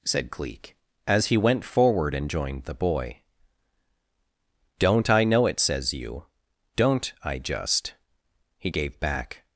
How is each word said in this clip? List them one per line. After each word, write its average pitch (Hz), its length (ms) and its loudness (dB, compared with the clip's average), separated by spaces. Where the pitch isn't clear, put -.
said - 280 -4
Cleek, - 440 -10
as 104 200 2
he 120 100 2
went 113 260 2
forward 101 500 2
and 71 160 -4
joined 69 340 -4
the - 100 -10
boy. 71 480 -4
"Don't 107 300 4
I 110 140 6
know 113 220 4
it, 92 140 -2
says 69 340 -2
you? 62 320 -10
Don't 131 380 0
I 67 140 -4
just!" - 580 -6
he 92 120 -6
gave 76 320 -4
back. 69 440 -6